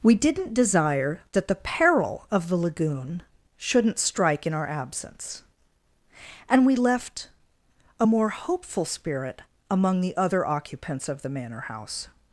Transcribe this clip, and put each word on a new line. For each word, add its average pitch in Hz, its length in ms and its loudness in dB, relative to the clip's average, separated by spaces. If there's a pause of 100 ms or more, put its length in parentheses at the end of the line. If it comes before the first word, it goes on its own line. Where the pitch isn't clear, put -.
We 226 120 8
didn't 311 380 0
desire 156 680 2 (120)
that 190 140 0
the 190 80 0
peril 320 760 0
of 175 180 0
the 180 80 0
lagoon 160 680 -4 (340)
shouldn't 226 420 2
strike 160 480 0
in 160 60 -2
our 156 140 -4
absence. - 760 -10 (1040)
And 254 160 6
we 269 100 4
left 247 540 -2 (720)
a 226 80 4
more 220 240 4
hopeful 339 560 -4
spirit 135 560 -6 (280)
among 190 320 2
the 180 160 -2
other 185 300 0
occupants 147 600 -6
of 139 120 -6
the 135 80 -8
manor 120 380 -8
house. 107 420 -12 (240)